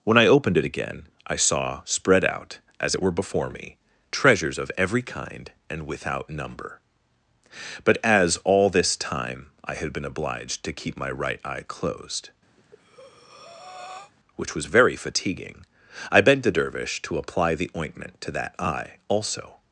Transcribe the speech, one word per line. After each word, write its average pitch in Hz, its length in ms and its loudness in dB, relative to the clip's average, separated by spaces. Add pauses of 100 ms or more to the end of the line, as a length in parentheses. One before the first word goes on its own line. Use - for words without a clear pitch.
When 113 140 6
I 117 80 8
opened 104 320 6
it 73 80 2
again 71 420 -8 (200)
I - 80 -2
saw 67 500 0
spread - 400 4
out, - 340 -4 (200)
as 73 160 -2
it - 100 -2
were 92 100 2
before 85 380 -2
me, - 280 -14 (340)
treasures 87 480 4
of 69 180 -6
every 90 260 0
kind - 480 -12 (200)
and 78 160 -8
without 69 420 -6
number. 65 520 -10 (1000)
But 110 220 6
as 98 400 6
all 98 240 6
this - 260 2
time 65 580 -8 (120)
I - 100 -8
had 76 200 -6
been 76 100 -6
obliged 65 600 -6
to - 100 -6
keep - 240 -10
my 67 120 -6
right 65 340 -6
eye 67 220 -10
closed, - 600 -8 (2000)
which - 180 -8
was 73 120 -6
very 85 280 6
fatiguing, - 720 -6 (460)
I 104 80 8
begged 139 240 4
the 101 80 2
dervish 65 520 -4
to 85 140 -6
apply 82 380 -2
the 82 200 -6
ointment - 460 -10
to - 120 -8
that 71 260 -6
eye 76 380 -6 (120)
also. - 480 -4 (140)